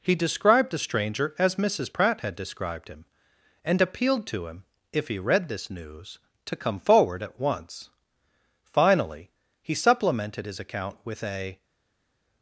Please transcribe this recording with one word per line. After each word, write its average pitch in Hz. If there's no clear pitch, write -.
He 180
described 208
the 156
stranger 110
as 185
Missus 196
Pratt 220
had 98
described 87
him, 80
and 185
appealed 226
to 90
him, 82
if 151
he 104
read 147
this -
news, 82
to -
come 101
forward 107
at -
once. 107
Finally, 123
he -
supplemented 147
his 104
account 98
with 110
a 95